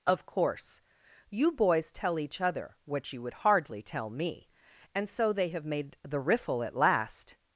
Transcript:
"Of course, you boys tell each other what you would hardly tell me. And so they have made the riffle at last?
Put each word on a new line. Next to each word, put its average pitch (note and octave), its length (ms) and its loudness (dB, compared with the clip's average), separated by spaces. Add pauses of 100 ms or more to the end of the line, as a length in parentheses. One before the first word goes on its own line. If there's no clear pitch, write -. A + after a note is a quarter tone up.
"Of F#3 180 2
course, - 560 -2 (480)
you C4+ 220 2
boys F3+ 400 2
tell E3+ 280 -2
each D3 220 -6
other D#3+ 440 -2
what C#3+ 280 -6
you B2 80 -10
would A#2+ 140 -8
hardly D#3+ 460 2
tell A2+ 280 -6
me. C#3+ 380 -6 (460)
And G3+ 140 -2
so A3 240 0
they G3 180 0
have D#3+ 160 -6
made D3 380 -4
the C#3+ 160 -4
riffle C3+ 440 0
at A2 120 -6
last? C3+ 640 0 (180)